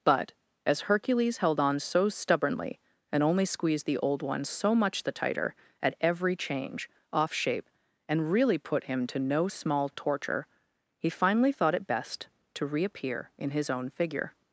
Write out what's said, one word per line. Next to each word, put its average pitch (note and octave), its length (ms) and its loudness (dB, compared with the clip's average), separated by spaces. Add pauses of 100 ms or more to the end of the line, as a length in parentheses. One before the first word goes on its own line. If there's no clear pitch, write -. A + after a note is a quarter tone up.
But, C3 300 4 (320)
as D3 160 2
Hercules A#3+ 560 2
held D#3+ 220 2
on C#3+ 200 2
so F#3 300 2
stubbornly, D3 720 0 (320)
and D3 100 2
only F3+ 240 4
squeezed D#3 400 -2
the C#3+ 120 0
Old C#3 240 0
One C#3+ 240 -4
so - 280 0
much G#3+ 300 2
the - 80 -2
tighter - 440 -2 (260)
at - 200 0
every F3 340 2
change - 540 -6 (220)
off D#3 220 0
shape, - 360 -2 (380)
and D#3+ 240 0
really A3+ 260 4
put - 280 -2
him B2+ 220 -2
to C#3+ 120 -4
no C#3+ 280 0
small C#3+ 440 -2
torture, - 580 -4 (520)
he E3 100 -2
finally A3 440 2
thought D#3+ 220 2
it G2 120 -6
best - 420 -6 (260)
to D3 120 -4
reappear C#3+ 720 -4
in C#3 120 -4
his D3 200 -2
own B2+ 180 -4
figure. - 460 -4 (180)